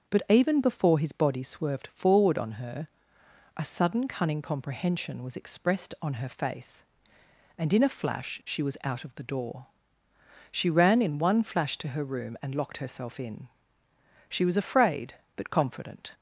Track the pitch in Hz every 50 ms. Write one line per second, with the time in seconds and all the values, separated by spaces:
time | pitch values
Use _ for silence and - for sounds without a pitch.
0 | _ _ - 202 - - 208 240 254 311 302 294 247 254 - - - 175 165 147
1 | 147 143 - - 160 143 131 127 131 - - - 160 147 139 131 - - _ -
2 | - 185 190 208 202 185 147 135 113 110 110 104 123 120 123 143 160 - _ _
3 | _ _ _ _ _ _ _ - _ _ _ - 156 - - - 180 170 185 233
4 | 262 269 - - 180 156 151 151 - - 156 139 - 143 127 - - 180 175 165
5 | - - 131 120 123 127 - 131 _ - - - _ 175 185 185 - - - _
6 | - 151 131 110 135 127 - - - 131 - 120 123 - - - _ _ _ _
7 | _ _ _ _ _ _ _ _ _ _ _ - 165 147 180 220 262 269 - -
8 | - 139 113 - 127 - - - _ - - - 147 139 131 - - 139 127 120
9 | - 135 _ - 127 - 143 131 120 117 - 123 127 _ _ _ _ _ _ _
10 | _ _ _ _ _ _ - - - _ - - - 180 156 170 175 185 220 247
11 | 233 160 147 147 160 180 208 226 220 - - 180 151 143 - - - 147 123 156
12 | 147 131 135 123 117 113 117 - - 135 135 143 139 - - - 143 127 - -
13 | 127 120 - - 131 113 107 - 131 - _ _ _ _ _ _ _ _ _ _
14 | _ _ _ _ _ _ - - 185 180 170 202 - - - 262 247 185 147 -
15 | 120 131 - - _ _ _ - - - - 165 143 127 - - - 113 98 -
16 | - - - _